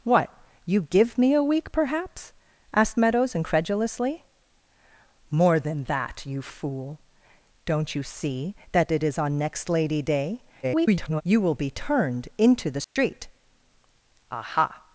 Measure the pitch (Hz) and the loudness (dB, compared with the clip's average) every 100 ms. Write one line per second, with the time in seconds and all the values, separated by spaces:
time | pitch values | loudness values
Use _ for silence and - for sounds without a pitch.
0 | 226 233 - - - _ - 202 151 180 | 4 2 2 -10 -20 _ -2 0 2 4
1 | 233 - 254 294 285 311 - - 277 311 | 4 4 4 4 2 0 0 -2 0 -2
2 | 370 - - _ _ _ _ 208 220 - | -6 -14 -20 _ _ _ _ 0 2 2
3 | 226 240 262 170 160 160 165 202 226 - | 2 2 0 -2 0 0 0 -2 -2 -2
4 | 254 330 _ _ _ _ _ _ _ _ | -4 -4 _ _ _ _ _ _ _ _
5 | _ _ _ 151 180 160 151 156 131 139 | _ _ _ 2 4 4 0 -6 -4 -4
6 | 117 - 139 135 131 - 147 135 131 151 | -4 -10 -8 -8 -8 -10 -8 -8 -10 -14
7 | _ _ _ _ _ _ - 156 151 147 | _ _ _ _ _ _ -4 -2 -2 -6
8 | 135 - 151 127 156 - - 180 160 156 | -8 -6 -6 -4 -6 -10 -2 0 2 0
9 | 151 139 147 143 151 - - 165 156 156 | 0 -2 -2 0 -2 -6 -2 0 0 -2
10 | 139 143 147 240 _ - 127 320 330 185 | 0 -2 -2 -6 _ -8 -2 0 2 2
11 | - 156 170 220 185 147 139 - - 294 | 0 -4 2 2 2 0 -4 -6 0 0
12 | 147 123 123 - 226 247 156 127 - - | 0 -2 -8 2 4 4 0 -6 -6 -2
13 | 262 - - _ _ _ _ _ _ _ | -2 -4 -20 _ _ _ _ _ _ _
14 | _ _ _ 117 - - 220 - _ | _ _ _ -12 -4 0 0 -2 _